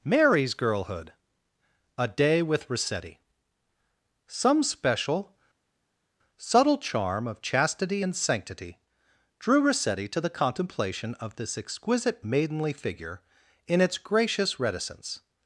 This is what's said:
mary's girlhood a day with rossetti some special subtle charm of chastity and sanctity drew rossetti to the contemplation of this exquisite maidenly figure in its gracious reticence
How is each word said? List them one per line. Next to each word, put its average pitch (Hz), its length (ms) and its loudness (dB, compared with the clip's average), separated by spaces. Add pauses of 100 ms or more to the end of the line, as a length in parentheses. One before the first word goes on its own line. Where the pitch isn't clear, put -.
mary's 196 520 4
girlhood 101 580 -2 (800)
a 123 120 -2
day 147 340 2
with 156 300 -2
rossetti 87 480 -4 (1040)
some 294 380 4
special 143 720 -2 (1000)
subtle 277 400 4
charm 107 500 -2
of 107 140 -8
chastity 180 640 -2
and 185 160 -4
sanctity 92 640 -6 (580)
drew 269 220 4
rossetti 104 480 0
to 170 120 -2
the 165 100 -2
contemplation 117 840 -2
of - 220 -10
this 113 200 -8
exquisite 226 680 -4
maidenly 151 480 0
figure 85 500 -8 (460)
in 175 120 4
its 180 160 4
gracious 214 600 0
reticence - 640 -4 (240)